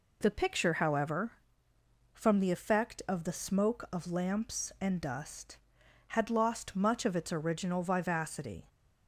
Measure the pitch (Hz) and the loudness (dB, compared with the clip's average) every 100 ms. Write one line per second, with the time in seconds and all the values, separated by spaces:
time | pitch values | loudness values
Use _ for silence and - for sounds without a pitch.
0 | _ _ 214 - 370 - 180 160 160 143 | _ _ 0 2 -2 2 0 2 2 2
1 | 147 156 233 - _ _ _ _ _ _ | 0 -2 -4 -8 _ _ _ _ _ _
2 | _ - 226 202 190 175 - 214 226 - | _ 0 4 4 4 0 2 2 2 -6
3 | - 185 165 - - 196 214 233 - 180 | -4 -4 -4 -6 -2 2 2 0 -6 -8
4 | 180 175 180 208 233 - - - 190 180 | -4 -2 0 -2 -4 -6 -8 -4 -2 -2
5 | 151 127 151 - - - _ _ - - | -2 -6 -8 -14 -18 -20 _ _ -20 -20
6 | _ - 220 226 226 226 - 190 208 240 | _ -2 2 2 2 0 -6 2 2 4
7 | 226 175 - 165 160 160 185 180 175 185 | 0 0 -2 -2 0 -2 0 -2 0 0
8 | 175 165 156 - 131 92 - _ _ _ | 0 -2 -2 -6 -8 -10 -14 _ _ _